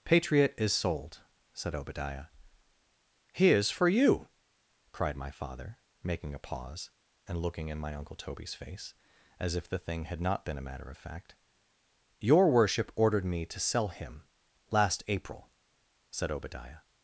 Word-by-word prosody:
PATRIOT 155 -4 +5
is 105 -2 +2
sold, - - -1 0.3
said - - -5
Obadiah. 70 0 -7 1.1
Here's 105 - +6
for 180 - +3
you! 235 +10 +5 0.6
cried 75 - -2
my 70 0 -8
father, 65 -3 -11 0.3
making 85 -4 -5
a 70 - -10
pause, 65 +1 -9 0.4
and 85 - -5
looking 85 -2 -4
in 75 0 -6
my 75 0 -6
uncle 75 0 -11
Toby's - - -9
face, - - -12 0.5
as 90 -1 -2
if 90 0 -5
the 95 - -3
thing 85 -2 -6
had 85 -1 -8
not 90 +3 -1
been 75 - -6
a 70 0 -9
matter 65 -1 -11
of - - -14
fact., - - -14 0.8
Your 160 - +7
worship 115 -4 +4
ordered 110 -3 +4
me 85 -2 -2
to - - -10
sell 115 -3 +2
him 85 - -13 0.4
last 105 -4 +3
April, 100 -3 -5 0.6
said - - -3
Obadiah. - - -9
90 Hz, 150 wpm, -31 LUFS, 75-110 Hz, 1.1 s, Your